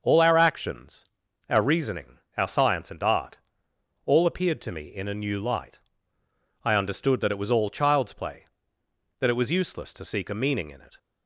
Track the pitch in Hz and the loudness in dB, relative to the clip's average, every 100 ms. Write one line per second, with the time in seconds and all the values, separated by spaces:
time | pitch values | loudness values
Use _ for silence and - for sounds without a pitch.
0 | 120 160 165 165 165 - 98 62 67 - | 4 4 6 6 4 2 -8 -8 -14 -20
1 | _ _ _ _ - 120 110 165 123 87 | _ _ _ _ 0 2 4 0 -2 -8
2 | 65 - _ - 98 - 131 87 - 82 | -10 -20 _ -4 -2 2 2 2 -4 -4
3 | 101 101 65 - _ _ _ _ _ _ | 0 0 -2 -20 _ _ _ _ _ _
4 | - 147 170 - 180 143 - 82 76 98 | 2 4 4 0 -2 -2 -6 -8 -10 -8
5 | 101 104 104 101 110 107 - - _ _ | -6 -4 -2 -2 -2 -4 -6 -20 _ _
6 | _ _ _ _ _ _ 117 107 98 98 | _ _ _ _ _ _ 0 0 0 -2
7 | 139 127 107 101 101 120 104 - 143 147 | 0 2 0 -2 0 2 0 0 2 2
8 | 113 - 87 - _ _ _ _ _ _ | 0 -6 -10 -10 _ _ _ _ _ _
9 | _ _ 127 120 123 175 180 - 71 - | _ _ -2 0 0 0 -2 -6 -12 -12
10 | 95 107 90 104 139 120 78 69 - - | -6 -6 -4 -4 -2 -2 -6 -14 -20 -20
11 | _ _ | _ _